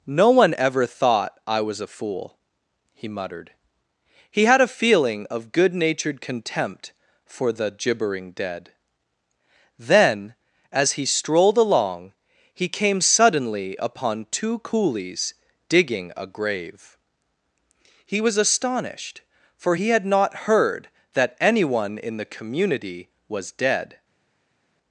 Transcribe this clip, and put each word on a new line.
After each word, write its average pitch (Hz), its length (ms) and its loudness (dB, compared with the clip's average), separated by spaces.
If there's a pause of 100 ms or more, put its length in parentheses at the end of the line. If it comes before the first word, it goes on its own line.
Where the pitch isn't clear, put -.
"No 160 260 6
one 247 240 6
ever 131 320 0
thought 110 580 0
I 110 160 -2
was 107 180 -4
a 104 60 -6
fool," 98 520 -10 (580)
he - 120 -12
muttered. 92 440 -10 (800)
He 208 140 2
had 254 140 6
a 254 160 2
feeling 135 540 2
of 113 220 -8
good 175 240 2
natured 160 460 -2
contempt 120 720 -8 (320)
for - 280 -4
the 113 180 -4
gibbering 101 640 -4
dead. 87 400 -10 (1040)
Then, 117 560 2 (380)
as 139 220 0
he 143 120 -6
strolled 175 520 2
along, 104 560 0 (380)
he - 160 -4
came 202 340 -2
suddenly 120 760 2
upon 110 540 -6
two 220 280 -4
coolies 113 760 -4 (360)
digging 117 480 0
a 98 80 -8
grave. 98 720 -8 (1080)
He 202 180 -4
was 214 160 0
astonished, 214 840 -2 (340)
for 175 200 0
he 196 160 0
had 214 160 2
not 196 420 0
heard 147 400 2 (260)
that 123 260 0
anyone 131 580 0
in 113 180 -8
the 107 100 -8
community 113 840 -6 (180)
was 101 240 -8
dead. 113 480 -4 (920)